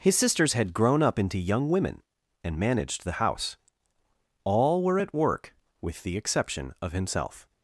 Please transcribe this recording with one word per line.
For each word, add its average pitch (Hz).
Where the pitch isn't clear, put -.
His 190
sisters 175
had 104
grown 127
up 117
into 98
young 104
women 170
and 80
managed 98
the 87
house. -
All 135
were 185
at 196
work 147
with 85
the 90
exception 82
of 85
himself. 92